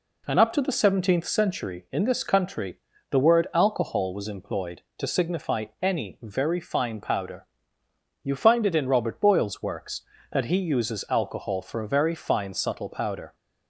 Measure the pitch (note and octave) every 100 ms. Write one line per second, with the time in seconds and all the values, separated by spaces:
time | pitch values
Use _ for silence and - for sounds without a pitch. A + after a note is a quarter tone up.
0 | _ _ - C#3+ A3 - B3+ - G3+ F#3+
1 | F#3 F3 - - G#3 - G#2 F2+ _ C#3+
2 | A3 - - G3 F#3 - G2 - _ _
3 | _ C#3 D3 E3 E3 E3+ G3+ - D#3 G#2+
4 | F#2 F#2+ G2+ G2+ - G#2 F2 F2 _ -
5 | C3 - E3 E3+ - A#2 A2 _ F#3+ F3
6 | G#2 - A2 A#2 D3 F3 - D3 B2 A2
7 | - A2 F#2 F2+ _ _ _ _ _ _
8 | _ _ C3+ C#3 A3 A#3+ G#3 D#3+ C3 C3
9 | A2+ - G#3 F#3 G#2+ - G2+ E2 - -
10 | _ _ _ C#3+ A#2 F#3 F3 C3 A2+ A2
11 | - B2 G#2+ A2 - F#2+ - A#2 G#2+ C#3
12 | D#3+ E3 - A#2 G2 G2 - - G2+ -
13 | A2 F#2+ D#2+ _ _ _